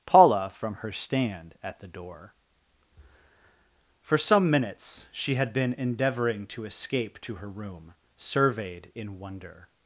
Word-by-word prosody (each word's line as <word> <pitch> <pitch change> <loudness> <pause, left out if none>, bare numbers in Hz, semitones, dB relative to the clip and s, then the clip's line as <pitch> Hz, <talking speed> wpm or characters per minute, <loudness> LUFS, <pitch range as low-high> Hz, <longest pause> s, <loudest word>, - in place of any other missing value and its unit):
Paula 140 - +8
from 110 0 -7
her 110 +2 -9
stand 100 - -3
at - - -9
the 100 - -17
door 90 -1 -16 1.7
for 155 - +2
some 185 +3 +5
minutes 145 -5 -1
she 135 - -2
had 130 -4 -1
been 130 -1 0
endeavoring 120 -4 -1
to 110 +2 -10
escape 110 +1 -4
to 115 - -9
her 100 +2 -13
room 95 -5 -13 0.2
surveyed 110 -10 -1
in 105 -5 -11
wonder. 95 -2 -15
110 Hz, 135 wpm, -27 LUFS, 95-130 Hz, 1.7 s, Paula